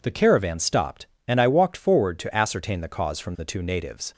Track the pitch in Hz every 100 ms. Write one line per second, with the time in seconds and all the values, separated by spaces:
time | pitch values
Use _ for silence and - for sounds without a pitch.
0 | 123 - 226 147 92 82 - 127 71 -
1 | - _ - 123 123 151 185 - - 180
2 | 95 85 - 107 110 98 - 92 80 -
3 | 80 76 - 87 80 95 87 90 80 57
4 | -